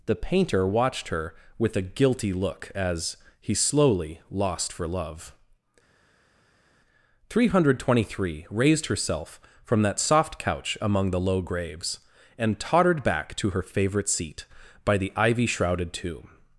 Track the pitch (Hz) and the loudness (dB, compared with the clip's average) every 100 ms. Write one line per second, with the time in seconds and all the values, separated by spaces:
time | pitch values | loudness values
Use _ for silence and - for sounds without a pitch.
0 | - 107 - 185 185 95 95 107 127 - | -2 -4 0 0 2 2 2 0 0 -4
1 | - 85 80 - - - 113 - 92 - | -8 -8 -8 -14 -20 -2 0 0 -4 2
2 | 135 123 104 92 95 - - 98 92 85 | 2 2 -2 -2 -2 -4 -10 -4 -2 -2
3 | - - - _ - 104 - 143 147 92 | -6 -10 -20 _ -4 0 2 4 4 4
4 | 78 80 _ 98 98 82 - - 85 92 | -2 -12 _ -4 -2 -2 -8 -6 -6 -4
5 | 80 80 - - _ _ _ _ _ _ | -6 -10 -18 -20 _ _ _ _ _ _
6 | _ _ _ _ _ _ _ _ _ _ | _ _ _ _ _ _ _ _ _ _
7 | _ _ _ 220 240 190 147 127 - 123 | _ _ _ 2 4 6 4 4 2 2
8 | 101 - 95 78 - 104 139 151 - 101 | 2 -4 -4 -6 -6 2 4 4 0 -4
9 | - 80 78 - - _ - 110 104 - | -2 -4 -6 -16 -20 _ 0 2 4 0
10 | - 156 151 - - 73 - - 107 101 | 2 2 2 -6 -4 -4 -6 -4 0 0
11 | 98 90 92 95 87 87 85 78 - - | 2 0 0 0 -2 -6 -8 -8 -10 -10
12 | _ _ _ - 113 104 - 170 180 165 | _ _ _ -4 -2 -2 2 4 4 2
13 | 110 78 - - 107 92 - - 98 101 | 0 -2 -4 -4 -2 -2 -4 0 0 0
14 | 98 - 80 - - - - - - 101 | -2 -4 -6 -10 -18 -20 -20 -4 0 2
15 | 95 - 113 117 117 - 87 90 87 - | 0 0 2 2 0 0 0 0 -4 -6
16 | 87 71 - - _ | -8 -10 -16 -20 _